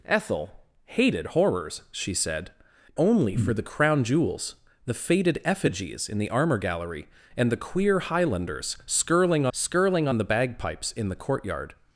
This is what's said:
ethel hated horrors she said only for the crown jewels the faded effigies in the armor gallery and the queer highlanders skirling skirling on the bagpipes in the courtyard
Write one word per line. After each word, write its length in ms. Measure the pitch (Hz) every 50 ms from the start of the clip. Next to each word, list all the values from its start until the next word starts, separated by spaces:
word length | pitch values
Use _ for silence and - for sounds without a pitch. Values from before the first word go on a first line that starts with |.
| _
ethel 440 | - 202 220 - - 101 78 78 - - - - _ _ _ _
hated 420 | - - - 247 254 120 85 78
horrors 560 | - - 160 190 190 107 90 78 78 - - - _
she 240 | - - - 104 90
said 360 | - - 85 78 78 92 - _ _ - _ _ _ _ - _
only 400 | - 165 202 240 220 139 101 -
for 200 | 123 104 110 110
the 80 | 104 98
crown 400 | - - - 151 151 156 143 120
jewels 540 | 110 131 170 147 92 - - - - - _ _ _ _ _ -
the 80 | - 117
faded 480 | - - - 175 185 185 175 143 - -
effigies 640 | 160 190 - - - 95 - 101 67 60 - -
in 120 | - 107 104
the 100 | 104 -
armor 300 | 107 123 156 170 135 101
gallery 480 | 101 92 87 85 85 85 85 76 76 - - - - _ -
and 160 | - 123 120
the 60 | 117
queer 420 | - - - - 180 196 202 196 180
highlanders 760 | - - 165 175 180 156 104 87 87 85 78 62 - - - - -
skirling 640 | - - - - - 165 175 185 175 170 151 139 127
skirling 580 | - - - - - 180 190 196 185 170 156 139
on 100 | 123 110
the 60 | 101
bagpipes 680 | - 107 113 131 123 120 - - 85 80 - - -
in 160 | - - 107 98
the 80 | 90
courtyard 600 | - - - 135 - - 98 82 69 69 76 - _ _ _ _